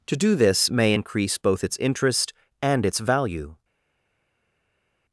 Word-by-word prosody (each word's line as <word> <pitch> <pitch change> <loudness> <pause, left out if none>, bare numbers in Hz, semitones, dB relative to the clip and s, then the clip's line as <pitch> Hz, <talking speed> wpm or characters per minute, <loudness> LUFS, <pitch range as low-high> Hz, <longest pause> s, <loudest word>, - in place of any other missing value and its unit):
To 150 - -3
do 210 +6 +2
this 95 - +4
may 115 -3 +2
increase 105 -1 -2
both 95 0 -1
its 95 - -3
interest 130 -1 0 0.3
and 140 -5 0
its 95 -2 0
value. 105 - -3
110 Hz, 130 wpm, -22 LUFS, 95-135 Hz, 0.3 s, this